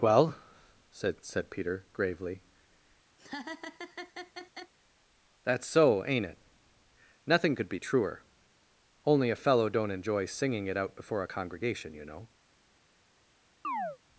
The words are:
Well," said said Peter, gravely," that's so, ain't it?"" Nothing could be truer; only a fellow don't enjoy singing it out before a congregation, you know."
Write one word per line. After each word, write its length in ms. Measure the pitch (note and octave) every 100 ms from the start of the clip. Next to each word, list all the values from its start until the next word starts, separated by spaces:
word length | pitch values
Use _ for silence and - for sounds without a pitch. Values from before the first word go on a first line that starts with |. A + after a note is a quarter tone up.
Well," 300 | A2 A2+ D#3+ - - - - _ _
said 340 | - G2+ E2
said 280 | - F#2+ E2+
Peter, 340 | - F2 F#2 -
gravely," 480 | - F#2+ E2+ F2+ F#2+ - _ _ _ _ _ _ _ - C#4+ D4 D#4+ D#4+ - E4+ - F4 F#4 F4+ F4 F4 - F4 _ _ _ _ _ _ _
that's 220 | - B2 -
so, 380 | D#3+ D3+ G2+
ain't 200 | B2+ C3
it?"" 140 | F#2 - _ _ _ _ _ _ - _ -
Nothing 300 | E3+ F3 B2
could 120 | G2
be 120 | F#2
truer; 420 | - C3 F#2 - - _ _ _ _ _ _ _
only 240 | - D3 B2
a 60 |
fellow 340 | G#2+ C#3 B2 G#2+
don't 220 | A2 G#2
enjoy 360 | F#2+ G2 G#2 F#2
singing 420 | - C#3 A2 G2
it 80 | F#2+
out 180 | G2
before 300 | - - G#2+
a 40 | F#2
congregation, 680 | - F2+ F2 A#2+ G2+ D#2+
you 100 | D2+
know." 240 | D2+ D#2 A2 _ _ _ _ _ _ _ _ _ _ _ _ _ C6+ A#5 F5 C5+ _